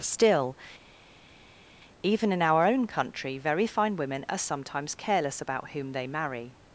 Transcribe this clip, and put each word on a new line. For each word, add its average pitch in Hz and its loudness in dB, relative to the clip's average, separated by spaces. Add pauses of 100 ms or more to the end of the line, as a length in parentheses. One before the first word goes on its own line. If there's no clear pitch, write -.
Still, 151 4 (1400)
even 208 2
in 180 2
our 160 6
own 240 2
country 135 -4
very 156 2
fine 214 0
women 139 -4
are 190 -4
sometimes 143 -6
careless 160 0
about 135 -6
whom 135 -6
they 131 -6
marry. 131 -6 (160)